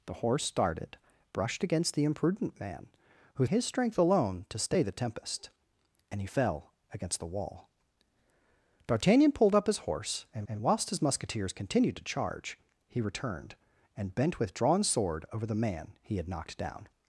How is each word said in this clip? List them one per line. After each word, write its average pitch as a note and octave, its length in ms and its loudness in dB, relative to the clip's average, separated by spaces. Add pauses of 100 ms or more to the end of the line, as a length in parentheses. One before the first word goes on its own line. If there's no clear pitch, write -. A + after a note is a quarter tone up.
The - 80 -10
horse A#2+ 300 0
started, - 540 -2 (360)
brushed - 300 -2
against E3+ 300 0
the D3 100 2
imprudent D3+ 560 0
man, F#2+ 280 -10 (480)
who C3 100 2
his F#3 200 2
strength B3 340 -2
alone D3+ 500 4
to - 100 -8
stay - 240 2
the G2 100 0
tempest, - 580 -6 (600)
and G#2 100 -4
he G2+ 60 -4
fell G2 480 -2 (200)
against F#2+ 280 -6
the E2+ 60 -6
wall. F2 440 -8 (1160)
D'Artagnan B3 460 6
pulled G#3 220 6
up G#3 140 4
his G#3+ 100 0
horse, - 560 -6
and G#2 140 -6
and G#2+ 140 -6
whilst F3 300 0
his F3+ 120 -2
musketeers A2+ 500 -2
continued C#3 440 0
to - 60 -14
charge, - 560 -6 (280)
he - 140 -4
returned G2+ 560 -6 (400)
and G2 180 -4
bent - 240 0
with G#2 140 -2
drawn E3 300 4
sword F2+ 500 0
over A2 140 -4
the A#2+ 80 -2
man G2 480 -4
he G#2+ 140 -4
had E2 120 -4
knocked D#2+ 280 -8
down. F2+ 320 -8 (200)